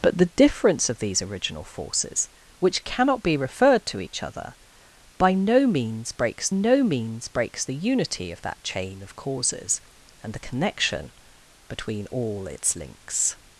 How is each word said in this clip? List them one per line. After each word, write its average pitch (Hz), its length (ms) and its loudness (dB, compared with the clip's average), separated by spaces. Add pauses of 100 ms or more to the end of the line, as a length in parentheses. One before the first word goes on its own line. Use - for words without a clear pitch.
But - 160 4
the 180 80 6
difference 220 640 4
of 120 100 -4
these 101 220 -2
original 87 420 -6
forces, - 680 -4 (300)
which 180 240 2
cannot 254 400 2
be 160 140 4
referred 240 500 4
to 202 120 -6
each - 240 -8
other, - 320 -10 (640)
by 185 160 4
no 226 340 4
means 113 440 0
breaks - 380 -2
no 233 340 4
means 117 440 -2
breaks - 380 -2
the 131 100 -6
unity 165 580 -2
of 82 100 -12
that 87 200 -8
chain 95 400 -8
of 98 140 -16
causes, - 640 -4 (420)
and 104 120 -8
the - 60 -8
connection 123 720 -2 (560)
between 107 400 -6
all 107 400 -4
its - 280 -4
links. - 600 -4 (240)